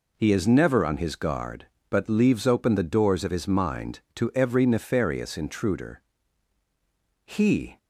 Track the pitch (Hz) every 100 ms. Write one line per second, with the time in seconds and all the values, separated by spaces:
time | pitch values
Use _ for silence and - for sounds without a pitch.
0 | _ _ 110 98 92 127 165 123 78 73
1 | 82 - 85 65 60 58 - _ _ 101
2 | 98 107 123 117 127 123 123 101 82 110
3 | 107 92 95 87 90 98 87 62 58 60
4 | _ - 117 131 127 123 127 110 - 127
5 | 101 65 60 - 76 - 110 76 58 -
6 | _ _ _ _ _ _ _ _ _ _
7 | _ _ _ - 208 107 62 -